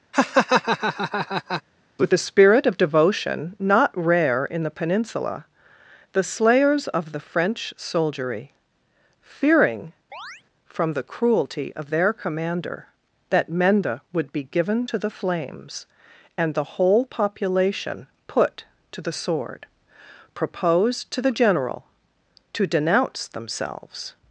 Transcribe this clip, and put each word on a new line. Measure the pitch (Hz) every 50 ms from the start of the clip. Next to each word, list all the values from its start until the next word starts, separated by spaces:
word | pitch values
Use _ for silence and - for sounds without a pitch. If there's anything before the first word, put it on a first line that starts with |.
| _ _ - - 226 - - 277 220 - 254 226 - - 208 - - 202 - - 196 - - 202 160 - 196 180 - - 185 156 _ _ _ _ _ _ _ -
With | 143 -
a | 185
spirit | 170 - - _ 202 196 196 208 262 -
of | 262 190
devotion | - 190 156 151 156 156 185 214 - - - - 131 143 175 190 _
not | 190 196 196 226 277 -
rare | - 185 165 165 175 175 165 135 120 127 139
in | - - 170
the | 160 151
Peninsula, | _ - 175 160 180 214 233 - - 139 131 - - - - _ _ _ _ _ - _ - - - - _ _
the | _ 196
slayers | 185 - - - 220 220 240 262 285 285 294 294 285
of | - - 190 170 156
the | 151 147
French | - - - 170 170 190 226 - - - -
soldiery, | - - - - 170 160 156 143 - 127 127 117 104 139 - _ _ _ _ _ _ _ _ _ _ _ _ _ _ _
fearing, | _ - - - 294 330 302 208 127 117 104 - 165 _ _ _ _ - 349 392 1017 - - _ _ _ _ _ _
from | - - 170 160
the | 151 139
cruelty | 123 - - - 240 240 233 185 139 - - 151 139 143 -
of | - 151 139
their | 156 160 180 202
commander, | 220 - - 185 151 156 160 165 175 180 160 - - - - _ _ _ _ _ _ _ _ _
that | 185 175 - -
Menda | 165 175 180 185 208 208 185 135 117 131 _ _
would | - 170 147 131
be | - 151
given | 135 - - 175 165 190 214 233 247
to | 247 -
the | 196 214 214
flames, | - - - 185 175 170 143 - - - 139 143 - - - _ _ _ _ _ - - _ _ _
and | - 165 160 147
the | 156 143 - - -
whole | 185 185 196 233 262
population | - - - 208 202 208 - 202 185 185 185 185 196 196 - - - - - 131 _ _ _ _
put | - - 262 175 - _ - - _ _ _ _ _
to | - -
the | 156 170
sword, | 160 - - - 165 147 117 - - - - _ _ _ _ _ _ - - - - - - _ _
proposed | - 160 151 - - - 170 165 175 202 240 247 - - _
to | - -
the | 233 269
general | 226 - 247 214 185 147 127 123 - - _ _ _ _ _ _ _ _ _ _ _ _ _ _ -
to | - 202
denounce | 165 - 151 151 160 185 240 269 - - - -
themselves. | - - 107 113 110 - - - 73 - 50 - - - - - - - _ _ _